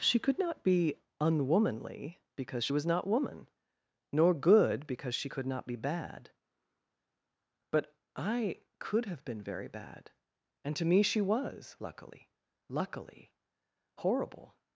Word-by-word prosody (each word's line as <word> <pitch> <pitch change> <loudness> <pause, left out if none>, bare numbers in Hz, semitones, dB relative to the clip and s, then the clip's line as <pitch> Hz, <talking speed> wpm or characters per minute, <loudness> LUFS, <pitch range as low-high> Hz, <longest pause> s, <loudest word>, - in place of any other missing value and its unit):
She 240 - +6
could 275 - 0
not 340 -4 -2
be 175 -5 +3 0.2
unwomanly 155 - +1 0.2
because 125 -2 -4
she 140 - 0
was 145 +2 0
not 170 +2 +1
woman, 235 +8 -1 0.6
nor 160 +5 +6
good 170 -1 +5
because 125 -2 -5
she 140 - -1
could 135 -1 -5
not 130 -1 -4
be 120 -1 -6
bad. 150 +7 -5 1.4
But - - 0 0.2
I 210 - -2 0.2
could 225 +3 0
have 175 -9 -8
been 115 -6 -7
very - - -7
bad; - - -14 0.5
and 150 +1 -3
to 165 - -1
me 180 +5 +6
she 210 +1 +2
was, 215 +7 -2
luckily - - -13 0.4
luckily, - - -7 0.7
horrible. - - -2
165 Hz, 135 wpm, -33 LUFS, 140-205 Hz, 1.4 s, She